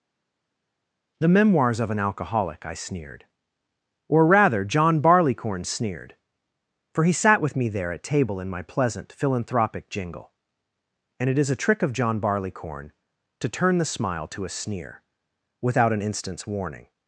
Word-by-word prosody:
"The 165 - +4
'Memoirs 175 - +5
of 115 -2 -2
an 105 - -2
Alcoholic,'" 100 -3 -3
I - - -8
sneered 80 -9 -11 0.8
or, 160 +2 +5
rather, 195 - +6
John 155 +8 +3
Barleycorn 130 - +3
sneered; 60 - -6 0.8
for 160 - +1
he 180 - +4
sat 215 +5 +5
with 150 -4 -2
me 125 -3 -1
there 95 -5 -5
at 85 - -10
table 135 -10 0
in 95 - -8
my 90 -2 -7
pleasant, 125 +2 -3
philanthropic 120 -5 -2
jingle, 85 -7 -10 0.9
and 125 - -2
it 130 +2 +1
is 145 -2 +2
a 135 - +1
trick 215 - 0
of 160 -9 0
John 115 -3 -1
Barleycorn 95 -8 -5 0.5
to - - -3
turn 180 0 +1
the 165 - 0
smile 90 - -4
to 100 - -9
a 90 - -8
sneer 100 -2 -8 0.6
without 120 -2 +2
an 105 - -2
instant's 100 -3 -6
warning. 90 - -8
115 Hz, 155 wpm, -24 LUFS, 95-150 Hz, 0.9 s, rather